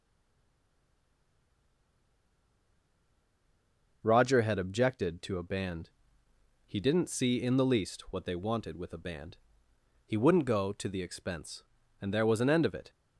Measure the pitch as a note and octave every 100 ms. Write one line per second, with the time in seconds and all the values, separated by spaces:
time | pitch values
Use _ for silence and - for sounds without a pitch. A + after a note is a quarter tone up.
0 | _ _ _ _ _ _ _ _ _ _
1 | _ _ _ _ _ _ _ _ _ _
2 | _ _ _ _ _ _ _ _ _ _
3 | _ _ _ _ _ _ _ _ _ _
4 | G#2+ A2+ B2+ C3 A2 G2 F#2 F#2+ B2+ -
5 | F#2 E2+ - F#2 F2 F#2+ F#2 E2+ F2+ _
6 | _ _ _ _ _ _ _ G#2+ G#2+ F3
7 | D#3 - B2+ A#2+ B2 C3 C3 A#2+ F2 -
8 | - F#2 F2+ F2 G2+ A2+ F#2 E2 F2 E2
9 | F2 D#2+ D#2+ - _ _ _ _ _ _
10 | _ G#2+ C3+ F3+ B2 G#2+ G2 G2+ G#2+ F#2+
11 | F2+ - - E2+ - - _ _ _ _
12 | G2 G#2+ A2 A2 B2+ D#3+ B2+ C#2+ - _
13 | _